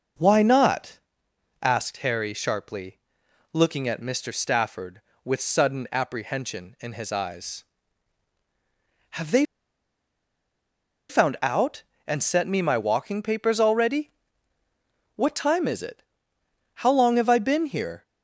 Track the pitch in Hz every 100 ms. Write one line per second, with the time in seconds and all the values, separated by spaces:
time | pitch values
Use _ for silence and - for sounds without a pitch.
0 | _ _ 175 214 214 262 220 87 - -
1 | _ _ _ _ _ _ 131 120 - -
2 | 135 117 107 104 - 104 - 104 95 _
3 | _ _ _ _ _ 160 165 143 127 113
4 | 120 123 - - - 123 110 - 92 92
5 | _ _ 127 131 - - 139 135 123 131
6 | 131 120 104 135 131 98 90 - 120 110
7 | 107 101 92 87 - - _ _ _ _
8 | _ _ _ _ _ _ _ _ _ _
9 | _ - 156 233 294 _ _ _ _ _
10 | _ _ _ _ _ _ _ _ _ _
11 | - - 165 - 131 135 262 - _ _
12 | - 147 - 175 175 190 165 123 104 113
13 | - 208 208 220 226 220 220 226 233 285
14 | 294 _ _ _ _ _ _ _ _ _
15 | _ - 277 - 285 339 262 123 87 -
16 | _ _ _ _ _ _ _ - 240 277
17 | 240 240 226 240 208 302 311 156 87 85
18 | _ _